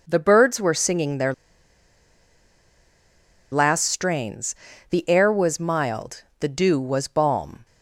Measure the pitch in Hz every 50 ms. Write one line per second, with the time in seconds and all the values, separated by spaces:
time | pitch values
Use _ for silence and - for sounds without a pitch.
0 | _ - 170 165 156 202 202 220 254 262 247 - 202 175 156 - - - 180 175
1 | 156 143 143 135 131 135 131 _ _ _ _ _ _ _ _ _ _ _ _ _
2 | _ _ _ _ _ _ _ _ _ _ _ _ _ _ _ _ _ _ _ _
3 | _ _ _ _ _ _ _ _ _ _ 135 143 147 147 160 165 - - - -
4 | - 185 170 143 120 104 - - - - - _ - - - - _ _ - 180
5 | - - 175 180 196 214 214 202 180 165 151 - 170 170 165 160 143 123 110 110
6 | - - - - _ _ _ _ - 147 135 151 185 190 165 135 131 127 135 135
7 | 139 - _ 156 151 147 131 101 76 71 - - - _ _ _